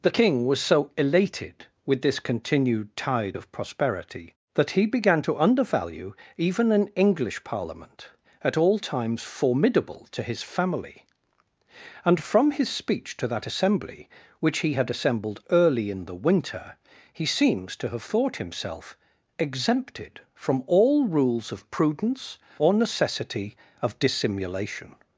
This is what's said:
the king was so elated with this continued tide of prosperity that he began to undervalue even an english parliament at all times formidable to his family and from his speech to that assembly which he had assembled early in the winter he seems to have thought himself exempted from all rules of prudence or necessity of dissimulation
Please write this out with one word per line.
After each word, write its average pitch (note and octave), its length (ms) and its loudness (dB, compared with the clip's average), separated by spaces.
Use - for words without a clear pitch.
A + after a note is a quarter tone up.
the F3+ 100 2
king D#3 360 4
was C3+ 160 0
so D3+ 360 2
elated E3 680 0
with C3+ 180 0
this C#3 180 0
continued A#2 720 0
tide A2 420 -2
of F#2 160 -12
prosperity G2 840 -6
that D3 160 2
he G#3 160 4
began G3+ 340 2
to D#3+ 180 -2
undervalue G2+ 760 0
even G3+ 360 2
an G#3 160 4
english E3+ 560 0
parliament - 640 -8
at C#3+ 160 -2
all F3+ 200 4
times A#2 460 -4
formidable C3+ 880 0
to - 100 -6
his A2+ 220 -6
family - 600 -4
and F3 160 4
from C#4 300 4
his C#4+ 180 -2
speech - 480 -4
to B2+ 100 -2
that A2 200 -4
assembly - 600 -2
which D#3+ 200 0
he D#3 120 0
had B2+ 180 0
assembled A2 600 -2
early C#3 420 4
in F#2+ 140 -6
the F2+ 140 -10
winter C3+ 560 0
he D#3+ 140 -6
seems C#3 500 0
to - 140 -4
have A#2 120 -6
thought B3 360 -2
himself - 580 -10
exempted D3 840 -2
from C3+ 320 0
all C4 380 4
rules C3 480 0
of - 180 -12
prudence E3 680 -2
or E3 160 4
necessity - 840 -2
of A#2+ 200 -2
dissimulation G2 960 -4